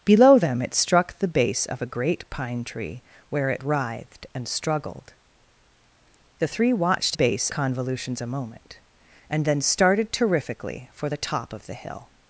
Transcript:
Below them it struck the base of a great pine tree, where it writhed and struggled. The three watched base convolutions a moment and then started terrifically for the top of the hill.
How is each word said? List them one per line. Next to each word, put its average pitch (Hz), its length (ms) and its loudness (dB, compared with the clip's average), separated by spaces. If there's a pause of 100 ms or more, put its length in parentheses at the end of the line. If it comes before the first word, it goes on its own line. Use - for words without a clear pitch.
Below 247 360 10
them 131 220 0
it - 120 -6
struck - 460 0
the 196 80 0
base 131 380 0
of - 160 -6
a 131 40 -4
great 127 440 -4
pine 120 340 -6
tree, 110 400 -10 (260)
where 139 200 -2
it 127 140 -4
writhed 131 720 -6
and 123 140 -8
struggled. - 680 -6 (1300)
The 165 80 0
three 240 260 0
watched 180 420 0
base 117 380 0
convolutions 131 720 -4
a 120 60 -6
moment 120 540 -10 (500)
and 156 140 0
then 147 160 2
started 196 520 2
terrifically 127 800 -2
for - 140 -6
the 143 100 -4
top 127 340 -6
of 107 140 -12
the - 80 -10
hill. - 340 -12 (220)